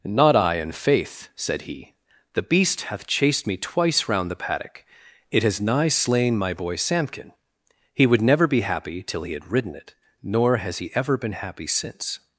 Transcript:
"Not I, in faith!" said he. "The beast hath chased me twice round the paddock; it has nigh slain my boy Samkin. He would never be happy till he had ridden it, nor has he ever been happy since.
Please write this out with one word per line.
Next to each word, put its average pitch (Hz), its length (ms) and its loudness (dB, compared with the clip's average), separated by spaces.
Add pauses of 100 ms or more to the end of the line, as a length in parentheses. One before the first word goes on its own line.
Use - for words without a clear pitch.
"Not 131 320 4
I, 90 200 4
in 80 160 -4
faith!" - 640 -2
said - 280 -4
he. - 300 -12 (400)
"The - 80 0
beast 175 400 2
hath - 260 -10
chased - 400 0
me 98 100 -2
twice - 520 -2
round 92 220 0
the 90 60 -4
paddock; - 480 -8 (480)
it 107 100 4
has 104 180 2
nigh 127 280 2
slain 123 500 2
my 95 160 0
boy 87 220 -4
Samkin. - 560 -4 (640)
He 135 120 4
would 117 160 6
never 151 260 4
be 131 140 2
happy 87 400 -6
till 82 220 -6
he 80 100 -6
had 76 180 -8
ridden 107 240 -2
it, - 180 -20 (280)
nor 117 360 2
has 101 200 -6
he 90 160 -8
ever 131 240 0
been 107 160 -4
happy 90 320 -10
since. - 540 -6 (180)